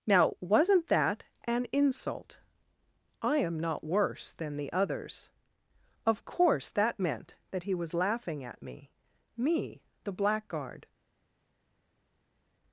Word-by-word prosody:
"Now, 185 -6 +6
wasn't 325 - +5
that - - +2 0.2
an 240 0 0
insult? 280 -2 0 0.8
I 300 - +2
am 170 - 0
not 165 -1 -2
worse 190 +7 0
than 150 -3 -6
the 145 -1 -5
others. 190 +2 -2 0.8
Of 225 -1 +2
course 355 -4 +3
that 215 +2 +1
meant 160 - -3 0.2
that 185 -2 -3
he 195 0 0
was 170 -2 -5
laughing 180 - -1
at 125 - -11
me 60 - -13 0.5
me, 305 +8 -1 0.2
the 200 - -4
blackguard. 200 -8 -2
200 Hz, 120 wpm, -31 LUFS, 165-235 Hz, 0.8 s, Now